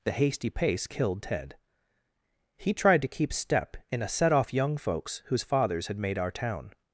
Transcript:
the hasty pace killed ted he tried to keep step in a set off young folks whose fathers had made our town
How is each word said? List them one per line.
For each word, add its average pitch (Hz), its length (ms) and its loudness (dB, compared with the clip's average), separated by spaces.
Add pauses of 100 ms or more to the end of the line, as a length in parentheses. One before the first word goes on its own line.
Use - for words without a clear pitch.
the 107 80 0
hasty 135 380 0
pace - 380 0
killed 101 380 -2
ted 71 320 -6 (1000)
he 208 160 -2
tried 175 280 6
to 135 60 -2
keep - 240 -2
step - 460 -2 (140)
in 120 100 -2
a 104 60 -2
set 165 260 2
off 135 200 2
young 139 240 0
folks - 480 -4
whose 123 180 0
fathers 101 440 0
had 101 100 -6
made 98 200 -2
our 92 140 -2
town 95 420 -6 (200)